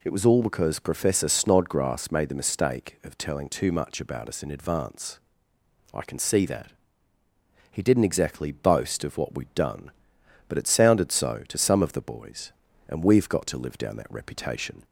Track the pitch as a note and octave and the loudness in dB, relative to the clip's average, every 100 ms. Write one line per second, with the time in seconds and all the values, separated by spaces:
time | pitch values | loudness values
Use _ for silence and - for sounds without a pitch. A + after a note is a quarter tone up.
0 | F#2 G2 A#2 B2 A2+ - E2 D2+ - D#2+ | -4 2 4 4 2 0 -2 -2 -4 0
1 | F#2+ F2+ D2+ - G#2 F#2 F2 D2 C2 B1 | 0 0 0 0 4 4 4 -2 -2 -4
2 | - D#2 D2 C#2 - - D2 B1 - _ | -4 -4 -2 -4 -6 -2 -2 -4 -12 _
3 | D2 - - D2 C#2 - G2 E2+ - - | -20 -12 -8 -8 -8 -2 -2 -2 -4 -10
4 | - B1 A1+ - C#2+ C#2+ E2+ E2 A#1 - | -10 -10 -10 -10 -10 -8 -4 -4 -4 -12
5 | - - _ _ _ _ _ _ _ - | -14 -14 _ _ _ _ _ _ _ -14
6 | - C2+ - G#2 E2+ A#1 - _ _ _ | -12 -6 0 2 2 -4 -12 _ _ _
7 | _ _ _ _ _ _ _ - F#2+ B2 | _ _ _ _ _ _ _ -2 4 4
8 | G2+ F#2 D#2+ - D2 C#2 F#2 D#2+ B1+ - | 4 2 0 -2 -8 0 4 4 2 -6
9 | D2 - D2+ - B1 - C#2+ - - _ | -6 -6 -6 -6 -8 -2 -2 -4 -16 _
10 | _ _ _ _ _ - - - A2+ A2+ | _ _ _ _ _ -6 0 6 6 6
11 | E2+ - B1 A1 - - - G2 E2 C#2 | 2 -2 -4 -6 -8 -4 2 4 2 -4
12 | - A1+ G#1 - - _ _ _ - D2+ | -10 -14 -14 -16 -18 _ _ _ -10 0
13 | F2+ G#2 - - - B1+ B1 - A1 G#1+ | 4 4 4 -4 -4 -8 -10 -8 -10 -10
14 | G#1+ A1 - - - A#1 - - _ | -12 -14 -12 -10 -8 -8 -10 -14 _